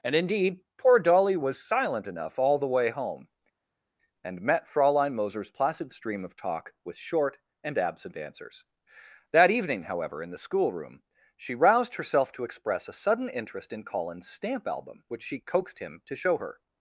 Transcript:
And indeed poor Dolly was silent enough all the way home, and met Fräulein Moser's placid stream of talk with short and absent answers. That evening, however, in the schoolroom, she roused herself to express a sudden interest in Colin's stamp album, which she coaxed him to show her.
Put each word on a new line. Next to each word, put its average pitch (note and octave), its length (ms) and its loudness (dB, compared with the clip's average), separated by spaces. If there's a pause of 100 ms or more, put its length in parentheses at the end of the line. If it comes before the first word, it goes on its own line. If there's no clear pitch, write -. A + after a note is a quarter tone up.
And B2+ 120 -2
indeed F#3 460 0 (160)
poor B3 220 8
Dolly F#3+ 380 6
was C3+ 260 -2
silent E3+ 440 -2
enough E2 320 -6
all C#3 180 4
the C#3 100 -2
way B2+ 220 2
home, A2+ 380 -6 (960)
and F#2 180 -8
met C#3 260 0
Fräulein C#3+ 480 2
Moser's G#2 360 -4
placid C#3 440 -4
stream G2+ 320 -6
of E2+ 100 -14
talk - 380 -8 (100)
with - 140 -10
short D3 400 -2 (260)
and D3+ 140 -4
absent F2 400 -4
answers. - 480 -12 (680)
That F3+ 200 8
evening, D#3+ 320 0
however, E2 400 -6
in F2 80 -10
the F2 80 -10
schoolroom, F2+ 640 -2 (340)
she - 180 -8
roused G#3 400 4
herself C#3+ 380 0
to B2 120 -6
express - 440 -4
a G#2 40 -12
sudden A#3 360 0
interest G#2+ 420 -8
in G#2+ 140 -10
Colin's F2 420 -6
stamp A#3+ 400 -6
album, C#2+ 420 -8
which A#2 140 -8
she C3+ 160 -8
coaxed - 400 -2
him E2 260 -12
to C3+ 100 -10
show F3 220 2
her. G#2+ 240 -8 (200)